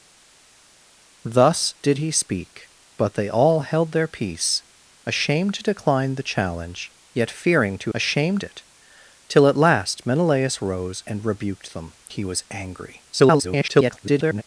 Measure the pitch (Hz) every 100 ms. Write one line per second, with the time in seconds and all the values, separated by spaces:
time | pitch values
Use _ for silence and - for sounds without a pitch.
0 | _ _ _ _ _ _ _ _ _ _
1 | _ _ 117 120 135 170 - - 143 135
2 | 160 147 - 92 80 - - _ _ -
3 | 107 - 104 110 147 160 139 160 165 160
4 | 160 - 101 85 - - - _ _ _
5 | - - - 147 196 - - 202 - 135
6 | 135 135 - - 92 85 85 87 - _
7 | _ 117 113 - 175 170 104 95 - 113
8 | - - 160 139 87 - _ _ _ -
9 | - - _ 156 139 139 165 131 92 -
10 | 123 139 175 135 131 - 98 92 92 92
11 | - 104 110 98 104 95 - - 82 -
12 | - - 95 90 - 101 95 90 - -
13 | _ - 135 151 - 143 - - 127 -
14 | 147 143 160 104